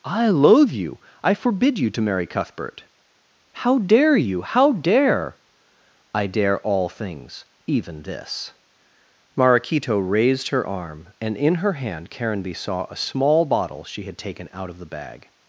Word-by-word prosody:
I 230 +1 0
loathe 215 - +7
you! - - -7 0.2
I 200 - +3
forbid 245 +4 +1
you 115 - 0
to 115 - -4
marry 95 -5 -1
Cuthbert." - - -8 0.7
"How 255 +2 +1
dare 250 +8 +5
you 95 - -1
how 260 - +4
dare" 235 - +2 0.8
"I 105 -1 0
dare 100 0 0
all 95 -4 -1
things 90 -6 -12 0.2
even 80 -3 -3
this." - - -9 0.8
Maraquito 125 -2 +2
raised 115 +8 +1
her 130 -4 -1
arm, 85 -2 -10
and 110 -1 -4
in 150 +5 +2
her 200 +3 -1
hand 105 - -8
Caranby 105 -8 -5
saw 90 +1 -5
a - - -16
small 150 +5 +2
bottle 150 - -3
she - - -10
had - - -12
taken - - -10
out 95 -1 -9
of 90 - -16
the 90 - -14
bag. - - -13
120 Hz, 155 wpm, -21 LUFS, -, 0.8 s, loathe